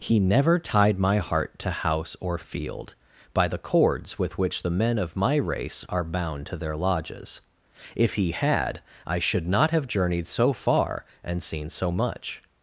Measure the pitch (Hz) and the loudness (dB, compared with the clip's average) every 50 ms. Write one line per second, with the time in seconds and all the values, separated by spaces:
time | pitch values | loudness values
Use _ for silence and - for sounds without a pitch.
0 | - - 117 107 95 92 101 127 135 160 170 170 - - - 104 101 107 104 92 | 2 4 4 4 6 6 4 4 4 4 2 0 0 0 4 4 4 4 4 2
1 | 95 95 101 104 - - 85 80 - - _ - - 98 87 - - 82 80 80 | 2 2 2 2 0 0 0 -2 -2 -2 _ -6 -4 -4 -4 -2 0 0 0 0
2 | 80 - - - - 90 85 85 - - - - 76 64 50 53 55 - - _ | -2 -6 -10 -6 -4 -4 -4 -4 -6 -8 -8 -6 -6 -6 -8 -8 -12 -14 -18 _
3 | _ _ _ - - _ _ 95 90 87 87 85 - - - 170 143 87 69 71 | _ _ _ -20 -20 _ _ 0 2 2 0 -6 -4 2 4 4 4 4 2 0
4 | 73 - - - 92 85 - - 95 87 - - - 90 85 92 110 120 120 110 | -4 -10 -2 -2 -2 -2 0 -2 -2 -2 -2 -2 -2 0 2 2 2 2 2 0
5 | 92 82 - 95 95 123 147 151 110 85 69 62 64 76 - - - - 92 90 | -2 -2 -2 0 0 2 2 0 0 -2 -2 -4 -4 -6 -6 -8 -6 -4 -2 -2
6 | 85 82 82 90 87 82 76 71 71 - - 80 80 78 78 78 90 95 92 82 | -2 -2 -2 -2 -2 -2 -4 -6 -6 -8 -6 -4 -4 -4 -2 0 0 2 0 0
7 | 78 - - - 95 - - - _ _ _ _ _ _ _ - - - - - | -2 -6 -10 -12 -10 -12 -12 -14 _ _ _ _ _ _ _ -20 -20 -12 0 2
8 | 113 107 - 110 95 87 87 - 139 147 143 85 65 55 - - _ _ - - | 2 2 2 0 0 0 0 0 0 2 2 2 0 -2 -6 -8 _ _ -20 -14
9 | - - 87 90 - - - 95 82 87 92 107 139 160 165 160 139 123 - 101 | -4 -2 -2 0 0 0 0 0 0 2 2 2 2 4 2 0 0 0 0 0
10 | 90 87 87 87 85 - - - 117 131 127 - - 120 139 156 92 - - - | 2 2 2 0 -2 -2 0 2 2 2 2 0 0 2 2 2 2 0 -4 -8
11 | - _ - _ - - 87 87 - - 85 78 76 76 - - 95 87 85 92 | -10 _ -20 _ -6 -4 -4 -2 -2 -2 -2 -4 -4 -6 -4 -2 0 0 2 0
12 | 120 117 - - - - - - _ _ _ _ | 0 -2 -2 -6 -10 -12 -12 -12 _ _ _ _